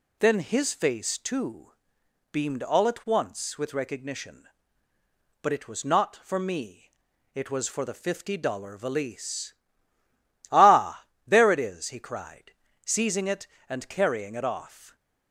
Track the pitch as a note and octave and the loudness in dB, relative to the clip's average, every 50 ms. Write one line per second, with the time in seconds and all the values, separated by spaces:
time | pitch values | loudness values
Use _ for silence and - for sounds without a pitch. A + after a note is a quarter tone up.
0 | _ _ _ _ - A3 A3+ G3 C#3+ - G#3+ C4 C#4+ - - - E3+ C#3+ B2 A2 | _ _ _ _ 4 4 4 4 0 0 -2 0 0 -2 -4 0 0 0 0 -2
1 | G2 - - - _ - B3 C4+ A3+ C3+ A2 E2+ - - _ _ _ _ _ _ | -6 -6 -6 -6 _ -6 -4 -4 -4 -6 -8 -12 -20 -20 _ _ _ _ _ _
2 | _ _ _ _ _ _ - D3+ D3 D3 C#3 A#2+ B2+ A#2 D3 F3 G3+ A#3 A#3 - | _ _ _ _ _ _ -4 -4 -2 -2 -4 -6 -4 2 2 4 4 4 0 -2
3 | - A3+ A3+ G#3 C3+ F2+ - - - - - - D3 C#3+ - C#3 C3 - C#3+ B2+ | -2 0 0 0 0 -2 -8 -10 -10 -10 -6 -6 -6 -4 -4 -6 -4 -4 -8 -10
4 | C3 C#3 C3+ - - G2 D2 B1+ _ - _ _ _ _ _ _ _ _ _ _ | -8 -10 -10 -10 -12 -14 -18 -20 _ -20 _ _ _ _ _ _ _ _ _ _
5 | _ _ _ _ _ _ _ _ - D3+ D3 C3+ - - A2 - - C3+ D#3+ F#3+ | _ _ _ _ _ _ _ _ -4 -4 -4 -4 -6 -12 -12 -10 -2 2 2 2
6 | G3+ - - - - - F#3+ F#3+ F#3 F#3 F#3 D#3 A#2+ G2 F2+ G2 _ _ _ _ | 2 0 -6 -20 -10 -6 -6 -4 -4 -4 -4 -6 -6 -10 -14 -20 _ _ _ _
7 | _ _ _ _ _ _ _ C3+ C3 - C#3 C3 B2+ - - - C3+ A#2+ G#2+ - | _ _ _ _ _ _ _ -10 -6 -4 -4 -4 -4 -4 -6 -6 -6 -6 -8 -6
8 | - F3 E3+ - - - G3+ F3 D3+ C#3 G#2+ G2 G2 G2+ G#2 G2+ A2+ C3 C3 D3+ | -6 -6 -6 -6 -6 -8 -6 -2 -2 -4 -4 -4 -10 -14 -14 -10 -8 -4 -4 -4
9 | D3 A#2+ G2+ - - - - - - - _ _ _ _ _ _ _ _ _ _ | -4 -4 -10 -12 -12 -10 -10 -10 -10 -12 _ _ _ _ _ _ _ _ _ _
10 | _ _ _ _ _ _ _ _ - _ C#3 D#3 F#3+ G#3 F#3 C3 G2+ E2+ - - | _ _ _ _ _ _ _ _ -10 _ 8 10 10 10 10 8 4 0 -10 -14
11 | _ _ _ _ _ - F#3+ A3+ A#3 G#3+ F3+ C#3+ B2 G2+ F2+ E2 - - B2+ A#2+ | _ _ _ _ _ 4 6 6 6 6 4 2 -2 -6 -6 -10 -14 -12 -12 -14
12 | - - B2 G#2 F2 D#2 D#2+ - _ - _ _ _ _ _ _ _ - - G#3 | -12 -10 -10 -10 -10 -14 -18 -20 _ -20 _ _ _ _ _ _ _ -4 -2 0
13 | A3+ A3 F3+ G3+ F#3+ F#3+ G3 G3 - _ _ _ _ _ C3 B2+ - _ - F#3 | 0 0 0 -2 -2 -2 -4 -4 -8 _ _ _ _ _ -10 -10 -10 _ 0 0
14 | G3 E3 B2 G#2+ G2+ G2+ A2 A#2+ C3+ B2 G#2+ E2+ - - - - - - _ _ | 2 2 2 -2 -6 -8 -8 -4 -4 -4 -4 -6 -10 -16 -20 -20 -20 -20 _ _
15 | _ _ _ _ _ _ | _ _ _ _ _ _